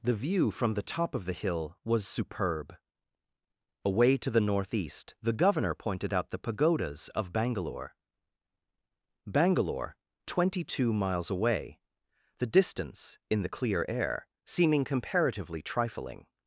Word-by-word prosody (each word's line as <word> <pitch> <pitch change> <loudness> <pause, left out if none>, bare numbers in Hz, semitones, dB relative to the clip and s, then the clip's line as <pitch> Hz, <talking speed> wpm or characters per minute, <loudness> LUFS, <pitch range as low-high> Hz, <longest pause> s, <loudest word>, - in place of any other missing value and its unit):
The 120 +1 +2
view 160 - +1
from 115 -3 0
the 105 - -2
top 170 +9 -2
of 95 - -4
the 90 -2 -5
hill 85 -5 -3
was 115 -3 +3
superb. 80 -7 -2 1.1
Away 120 +7 +5
to - - -2
the 115 0 +5
northeast, 100 -3 -1
the 115 0 0
governor 190 - +3
pointed 95 -4 -4
out - - -1
the - - -5
pagodas 115 - 0
of 100 -5 -3
Bangalore 110 -4 -3 1.3
Bangalore, 170 - +1 0.3
twenty 180 0 +1
two 125 -7 +1
miles 95 -5 0
away; 105 +1 -1 0.6
the 125 - -1
distance, 110 - +2
in 110 -1 +2
the 90 - -4
clear - - -1
air, - - -2 0.2
seeming 155 -5 +5
comparatively 120 - -1
trifling. 115 - -4
110 Hz, 130 wpm, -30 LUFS, 95-135 Hz, 1.3 s, Away